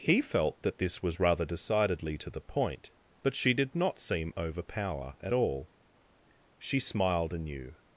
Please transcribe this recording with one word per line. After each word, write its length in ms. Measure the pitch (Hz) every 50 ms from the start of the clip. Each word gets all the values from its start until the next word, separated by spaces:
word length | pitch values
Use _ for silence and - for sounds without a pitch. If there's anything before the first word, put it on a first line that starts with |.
| -
He 160 | - 175 240
felt 440 | 294 - - 95 78 76 - _ -
that 160 | 101 - -
this 240 | 95 87 - - -
was 160 | 90 82 85
rather 260 | 92 87 85 80 85
decidedly 720 | 78 87 - - - 110 107 107 98 90 78 82 80 76
to 140 | 73 - -
the 100 | - 78
point, 480 | - - - 143 131 92 67 - - - _ _ _ _ _ _
but 120 | - 139 -
she 180 | - - 131
did 240 | 123 123 139 131 -
not 220 | 170 180 185 - -
seem 340 | - - 98 82 80 80 -
overpower 840 | - 85 82 78 87 82 - - 107 101 95 82 69 65 67 69 _
at 140 | - 95
all. 400 | 117 127 120 87 69 67 67 - _ _ _ _ _ _ _ _ _ _ _ _ _ _ _ _ _
She 220 | _ - - - 127
smiled 560 | - - - 104 95 92 90 85 85 80 87
anew. 400 | 82 80 76 71 67 64 65 71 _ _ _ _